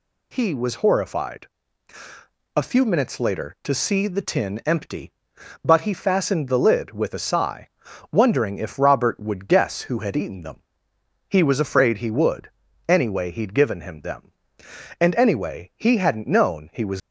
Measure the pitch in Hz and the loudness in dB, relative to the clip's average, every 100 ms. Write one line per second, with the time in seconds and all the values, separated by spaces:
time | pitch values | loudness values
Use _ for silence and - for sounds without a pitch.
0 | _ _ _ - 226 131 123 - 214 127 | _ _ _ -4 -2 0 -4 0 2 2
1 | 95 85 65 60 - _ _ _ _ - | 0 -6 -6 -10 -20 _ _ _ _ -20
2 | - - _ _ _ - 139 254 247 165 | -20 -20 _ _ _ -4 0 0 2 0
3 | 131 - 117 90 73 - - 139 - 196 | -2 -2 -2 -2 -8 -10 -6 -4 -2 -2
4 | 202 180 - 143 98 104 - 165 - 87 | -2 -4 -4 -4 -4 -4 -2 -2 -4 -12
5 | - _ _ _ - - 135 160 214 196 | -12 _ _ _ -20 -6 2 2 2 -4
6 | - 190 - 175 131 127 185 143 71 98 | -2 -2 0 -2 0 2 4 2 -2 -6
7 | 104 95 - 175 82 50 - _ - - | -4 -4 -4 -2 -2 -6 -18 _ -20 -20
8 | - 156 247 147 104 98 107 - 139 135 | -2 2 4 2 -2 -4 -6 2 4 4
9 | 120 - 107 95 98 180 101 - - 117 | 2 -2 -6 -6 2 2 2 -8 -8 -6
10 | 101 135 185 95 73 - _ _ _ _ | -4 -4 -6 -10 -12 -14 _ _ _ _
11 | _ _ _ 190 151 131 147 139 127 107 | _ _ _ 2 4 2 2 4 4 2
12 | 117 113 147 - - _ _ _ - 180 | -2 0 0 -2 -12 _ _ _ 0 2
13 | 117 92 90 82 104 110 135 90 85 78 | 2 -2 -4 -6 -4 0 0 0 -8 -10
14 | 85 65 _ _ _ _ - - - - | -10 -10 _ _ _ _ -20 -20 -20 0
15 | 175 175 247 123 85 71 90 _ 226 233 | 2 4 2 2 -4 -8 -14 _ 0 2
16 | 180 110 110 202 135 78 78 - 101 95 | 2 0 0 2 2 -2 -10 -6 -4 -4
17 | _ | _